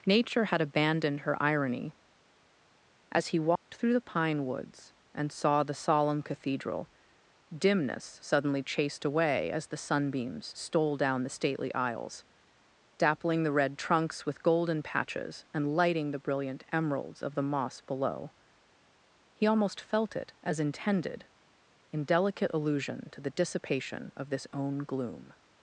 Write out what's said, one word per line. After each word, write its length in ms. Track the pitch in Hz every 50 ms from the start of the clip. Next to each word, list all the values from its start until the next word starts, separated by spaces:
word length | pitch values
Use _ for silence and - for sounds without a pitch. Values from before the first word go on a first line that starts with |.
| -
Nature 400 | 196 196 226 240 - - 240 220
had 180 | - 180 160
abandoned 600 | 160 147 - 151 151 156 160 165 156 147 143 147
her 200 | - 151 147 - 143
irony. 500 | 147 151 147 139 131 123 - - 156 - _ _ _ _ _ _ _ _ _ _ _ _ _ _ _ _ _ _ _ _ _ _ _
As 160 | - 165 -
he 120 | - - 165
walked 360 | 156 160 170 - _ _ -
through 160 | - - 233
the 180 | 240 247 - -
pine 360 | - 170 160 160 151 147 139
woods 480 | 127 123 - - - - - - - _ _ _ _ -
and 180 | - 147 147
saw 320 | - - - 151 147 147 147
the 100 | 143 143
solemn 500 | - - - 156 151 147 147 147 147 143
cathedral 640 | - - - - 139 135 135 - - 80 85 - - _ _ _ _ _ _ _ _ _ _ _ _ 165
dimness 640 | 143 - 196 208 190 147 120 - - - - - -
suddenly 400 | - - 160 143 135 143 139 139
chased 420 | 135 - - - 151 143 - - -
away 480 | 147 139 160 165 151 135 95 82 82
as 160 | - 156 -
the 100 | - -
sunbeams 760 | 151 - - 156 143 143 139 135 135 117 127 117 113 - - -
stole 400 | - - - - 165 156 151 147
down 280 | 139 147 135 131 127 127
the 60 | 135
stately 420 | - - - 143 135 - - 131 -
aisles, 500 | - 127 123 117 - 58 - - - - _ _ _ _ _ _ _ _ _ _ _ _ _ _ -
dappling 440 | 165 151 151 - - 170 165 165 160
the 80 | 151
red 260 | 143 143 139 135 139
trunks 460 | - - - 175 160 160 160 - - -
with 200 | 151 135 - -
golden 400 | 170 165 170 170 170 165 156 147
patches 600 | - - 143 - - - - - - - - - _
and 240 | - 156 147 147 147
lighting 360 | 170 175 175 170 165 147 147
the 80 | 143 139
brilliant 440 | - - 139 139 139 131 131 143 - -
emeralds 520 | - 165 160 151 139 131 - 156 156 - -
of 100 | 143 143
the 80 | 143
moss 400 | 139 139 147 139 127 127 - -
below, 480 | _ - 139 131 135 113 78 65 - 175 _ _ _ _ _ _ _ _ _ _ _ _ _ _ _ _ _ _ _ _ _
he 140 | - 220
almost 340 | 214 220 220 208 185 - -
felt 340 | - - - 214 226 - -
it 180 | - - - - _ -
as 160 | 175 160 151
intended 680 | 151 147 143 - - 208 202 185 - - - - - - _ _ _ _ _ _ _ _ _ _ _ _
in 140 | - 151 143
delicate 460 | - 175 170 190 202 196 - 202 - -
allusion 560 | 160 151 151 147 143 131 - 120 - - -
to 80 | - -
the 120 | 143 139
dissipation 840 | - - 175 - - 147 - - 147 131 - - - - - - -
of 140 | - 135 139
this 180 | 135 131 - - -
own 320 | 139 139 139 139 143 143
gloom. 480 | - 139 135 127 110 85 69 65 139 - _ _ _ _ _